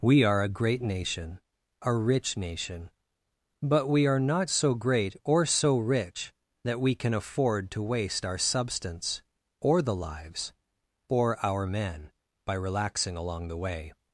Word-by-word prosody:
We 135 +4 +8
are 100 -1 +4
a 100 - 0
great 115 +5 0
nation 90 -5 -4 0.4
a 125 - +2
rich 120 +3 +1
nation 85 -2 -6 0.7
but 150 -1 +3
we 145 0 +5
are 135 -1 +3
not 155 +8 +1
so 145 -4 +4
great 115 -4 +1
or 160 +4 +4
so 145 -2 +5
rich 115 -6 -1 0.3
that 120 +1 -2
we 130 -1 +3
can 120 0 -1
afford 105 -1 -1
to 105 +2 -5
waste 110 -4 -1
our 90 0 -4
substance 95 -9 -1 0.4
or 165 +5 +4
the 115 -8 -1
lives 80 -2 -7 0.6
or 120 -3 +2
our 100 -1 0
men 95 -7 -5 0.3
by 95 - -2
relaxing 95 -1 -2
along 85 0 -6
the 85 0 -8
way. 85 -3 -6
105 Hz, 155 wpm, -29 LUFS, 90-130 Hz, 0.7 s, We